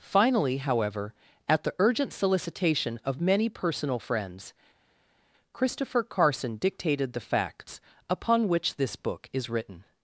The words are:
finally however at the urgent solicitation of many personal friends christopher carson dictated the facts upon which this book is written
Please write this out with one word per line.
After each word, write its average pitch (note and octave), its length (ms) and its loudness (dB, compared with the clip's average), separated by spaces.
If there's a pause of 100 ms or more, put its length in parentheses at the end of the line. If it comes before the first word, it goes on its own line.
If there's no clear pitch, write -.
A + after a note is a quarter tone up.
finally G3 540 2
however A2 560 -2 (340)
at D3+ 160 2
the - 140 -4
urgent A3+ 340 2
solicitation E3+ 920 0
of C3+ 160 -2
many G3 260 2
personal D3+ 540 -2
friends G2 560 -4 (1000)
christopher B3+ 500 -2
carson C#3 540 2
dictated C#3 560 0
the A#2+ 80 -4
facts - 580 -4 (300)
upon A#3 400 2
which E3+ 260 0
this C3+ 220 -2
book - 340 -6
is B2+ 180 -4
written A2 360 -6 (180)